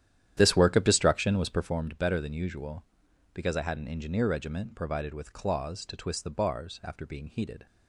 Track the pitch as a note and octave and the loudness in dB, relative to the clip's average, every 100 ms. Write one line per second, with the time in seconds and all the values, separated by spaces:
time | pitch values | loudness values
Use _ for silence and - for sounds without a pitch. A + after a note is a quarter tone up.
0 | _ _ _ - G2+ - F2 A2 G2 - | _ _ _ 6 6 8 8 8 4 6
1 | E2 - G2+ G2+ E2 F2 - E2+ D#2+ D2+ | 4 4 0 0 0 -2 -2 -4 -4 -2
2 | F2 F2 D2 D2+ F2+ D#2 D2 D#2+ _ _ | 0 0 -2 -4 -6 -6 -10 -12 _ _
3 | _ _ _ - F2 D#2+ D#2+ D#2 D2 E2 | _ _ _ -4 -2 -2 -2 -4 -6 -6
4 | D2+ F#2+ A#2 D#2 D#2 D#2+ - - E2 D2+ | -4 0 0 0 -2 -6 -6 -8 -4 -4
5 | D2+ D2 - - G2+ D#2+ C#2+ F#2 - - | -4 -8 -12 -6 -2 -2 -4 -10 -12 -10
6 | - E2 E2+ D#2 G2+ B1 E2+ - - - | -8 -6 -8 -2 -2 -2 -10 -12 -14 -12
7 | D2 D2 D2+ - F2+ A1+ - _ | -12 -10 -8 -6 -8 -10 -18 _